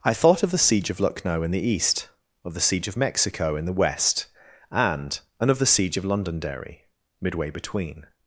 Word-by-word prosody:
I 115 - +2
thought 165 +8 +5
of 205 - +1
the 185 - -1
Siege 110 - +4
of - - -6
Lucknow 85 -2 -2
in 85 - -3
the 95 - -2
East, 110 -6 +1 0.3
of - - -11
the - - -6
Siege - - +2
of - - -9
Mexico 80 -2 0
in 80 - -6
the 90 +1 -5
West, 95 - +2 0.4
and 70 0 -1 0.2
and - - +3
of 135 - +3
the 135 - 0
Siege 95 -7 +5
of 95 - -6
Londonderry 95 -5 -5 0.4
midway 85 -5 -4
between. 85 -1 -8
95 Hz, 195 wpm, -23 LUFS, 80-110 Hz, 0.4 s, thought